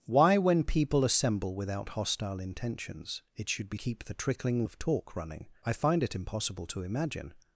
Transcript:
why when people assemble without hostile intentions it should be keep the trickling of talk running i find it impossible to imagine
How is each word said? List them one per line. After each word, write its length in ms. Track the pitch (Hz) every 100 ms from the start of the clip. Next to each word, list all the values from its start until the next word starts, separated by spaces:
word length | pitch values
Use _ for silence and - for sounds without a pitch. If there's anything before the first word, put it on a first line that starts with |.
| -
why 320 | 123 165 202
when 240 | 180 170
people 420 | 147 160 147 143
assemble 480 | 131 - 127 104 95
without 360 | 95 98 98 104
hostile 500 | - 101 - 104 95
intentions 800 | 92 92 120 110 - 78 80 - _
it 120 | - 107
should 220 | - 98
be 80 |
keep 300 | 107 127 117
the 80 | -
trickling 560 | - - 127 127 120
of 160 | 113 -
talk 380 | - 139 - -
running 320 | 80 78 - -
i 80 | -
find 320 | - 147 170
it 100 | 123
impossible 520 | 95 92 110 - 95 85
to 160 | 98
imagine 520 | 90 120 160 - - - _